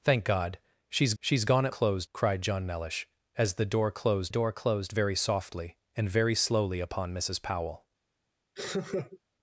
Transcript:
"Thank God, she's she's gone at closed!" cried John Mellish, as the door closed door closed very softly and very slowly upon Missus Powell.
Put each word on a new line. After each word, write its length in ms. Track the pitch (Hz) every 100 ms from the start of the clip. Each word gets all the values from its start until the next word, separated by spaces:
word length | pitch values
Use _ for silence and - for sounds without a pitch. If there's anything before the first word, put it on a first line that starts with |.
"Thank 200 | - 127
God, 340 | 98 95 87 92 _ _ _
she's 240 | - 131 107
she's 240 | - 139
gone 220 | 107 131
at 100 | 131
closed!" 400 | - 110 95 -
cried 300 | - 110 95
John 260 | 92 98 92
Mellish, 400 | 85 82 - - _ _ -
as 160 | 107
the 120 | -
door 280 | 104 110 107
closed 400 | - 117 101 92
door 260 | 120 113
closed 380 | - 123 104 95
very 240 | 104 101
softly 640 | 95 - 98 - 87 85 - _
and 140 | - 104
very 260 | 107 113
slowly 460 | 110 - 113 101 90
upon 340 | 87 - 90
Missus 240 | 90 - 90
Powell. 480 | - 90 82 78 _ _ _ _ _ _ _ - - 196 - 185 - - _ _